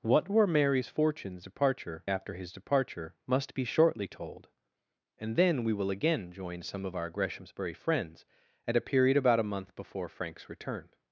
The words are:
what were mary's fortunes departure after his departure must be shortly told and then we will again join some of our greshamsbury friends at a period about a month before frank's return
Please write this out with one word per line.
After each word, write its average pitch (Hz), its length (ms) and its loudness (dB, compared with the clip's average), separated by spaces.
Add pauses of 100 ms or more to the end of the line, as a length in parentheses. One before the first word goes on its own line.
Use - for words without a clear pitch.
what 143 240 4
were 208 200 4
mary's 143 420 2
fortunes 110 560 -2
departure 92 680 -2
after 98 260 -2
his 87 180 -8
departure 95 640 -2 (120)
must 131 260 0
be 131 120 -4
shortly 120 440 2
told - 400 -12 (720)
and 113 180 -4
then 160 280 4
we 113 100 2
will 98 160 0
again 101 420 -2
join 87 300 -6
some 98 240 -6
of 92 100 -6
our 85 140 -4
greshamsbury 92 640 -4
friends 95 500 -4 (420)
at 117 100 0
a 117 120 0
period 131 300 4
about 123 200 4
a 110 60 0
month 98 320 -6
before 95 320 -6
frank's - 400 -10
return 90 400 -8 (240)